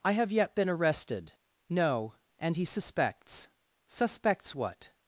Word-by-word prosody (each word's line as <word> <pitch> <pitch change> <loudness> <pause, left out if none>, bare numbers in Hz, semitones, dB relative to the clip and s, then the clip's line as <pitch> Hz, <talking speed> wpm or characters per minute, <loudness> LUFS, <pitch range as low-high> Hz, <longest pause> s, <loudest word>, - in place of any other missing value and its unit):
"I 195 +2 +5
have 230 -1 +2
yet 215 -2 +3
been 200 -3 +3
arrested." 155 - 0 0.4
"No, 135 -12 +1 0.2
and 165 +1 0
he 180 +1 0
suspects." 205 +4 -3 0.4
"Suspects 220 -5 0
what?" - - -6
180 Hz, 130 wpm, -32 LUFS, 155-205 Hz, 0.4 s, I